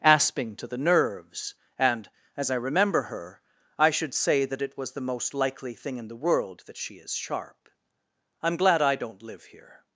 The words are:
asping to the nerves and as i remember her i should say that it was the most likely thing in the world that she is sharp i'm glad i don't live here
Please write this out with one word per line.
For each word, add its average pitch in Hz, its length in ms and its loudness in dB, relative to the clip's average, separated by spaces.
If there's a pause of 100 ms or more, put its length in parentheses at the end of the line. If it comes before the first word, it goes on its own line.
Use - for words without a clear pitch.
asping 143 540 4
to 120 120 -10
the 123 100 -6
nerves 127 760 0 (220)
and 120 320 2 (260)
as 139 140 -4
i 131 60 0
remember 147 480 2
her 98 380 -10 (360)
i 156 120 6
should 156 240 -2
say 143 320 2
that 135 160 -6
it 135 160 -6
was 131 140 -8
the 139 100 -8
most 127 320 -4
likely 135 400 -2
thing 131 240 -8
in 113 100 -10
the 113 80 -10
world 120 500 0
that - 120 -16
she - 180 -10
is 85 180 -10
sharp - 560 -8 (720)
i'm 165 160 0
glad 175 240 4
i 139 140 4
don't 113 260 -8
live 110 240 -12
here - 400 -20 (100)